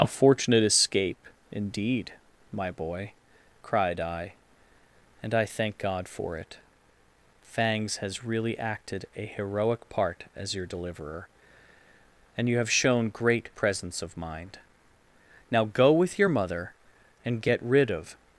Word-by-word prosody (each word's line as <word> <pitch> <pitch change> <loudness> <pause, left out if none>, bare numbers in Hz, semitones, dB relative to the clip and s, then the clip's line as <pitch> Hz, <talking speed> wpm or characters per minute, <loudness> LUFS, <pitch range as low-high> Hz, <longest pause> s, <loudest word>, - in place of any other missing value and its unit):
"A - - +7
fortunate 125 -4 +6
escape 100 -3 +4 0.2
indeed, 105 +2 -3 0.4
my 95 -3 -4
boy!" 90 +4 -8 0.5
cried 90 0 0
I, 85 +1 -6 0.9
"and 110 +1 -3
I 110 -1 +4
thank 105 0 -4
God 95 -2 -4
for - - -7
it. - - -15 0.9
Fangs 110 -2 0
has 100 +1 -6
really 115 -1 -2
acted 105 -3 -6
a 105 - -8
heroic 105 +2 -2
part - - -2
as 100 +1 -5
your 95 -2 -6
deliverer, 85 -2 -10 1.1
and 120 +1 0
you 120 - +2
have 120 -2 0
shown 120 -3 +5
great 115 +1 +1
presence 95 -3 -2
of 85 - -11
mind. 80 +2 -11 0.9
Now 115 -1 +4
go 130 +6 +6
with 175 +4 +3
your 200 -1 +6
mother, 90 - -2 0.5
and 120 -1 -2
get 120 +2 +2
rid 135 +1 +4
of - - -7
105 Hz, 135 wpm, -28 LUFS, 90-115 Hz, 1.1 s, A